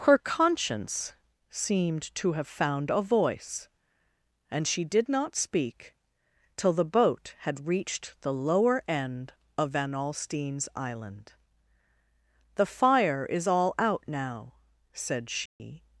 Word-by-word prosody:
Her 285 -2 +10
conscience 330 +5 +1 0.4
seemed 175 -6 -1
to 185 - +1
have 155 -3 -4
found 145 0 -1
a 205 - +2
voice, 215 +2 0 0.8
and 150 +3 -2
she 175 +3 +1
did 215 +8 +2
not 280 +3 -1
speak - - -2 0.6
till 185 -3 +4
the 170 -2 0
boat 240 +1 +3
had 145 0 -5
reached 180 +1 -3
the 135 - -2
lower 190 - +3
end 130 -4 -4 0.3
of 155 -1 +2
Van 140 -1 -2
Alstine's 140 0 -4
Island. 110 -5 -9 1.2
"The 200 - +4
fire 200 - +4
is 175 +2 -2
all 180 0 +3
out 215 -3 +2
now," 130 -5 -7 0.4
said 120 -1 -4
she. - - -7
160 Hz, 125 wpm, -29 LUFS, 140-205 Hz, 1.2 s, Her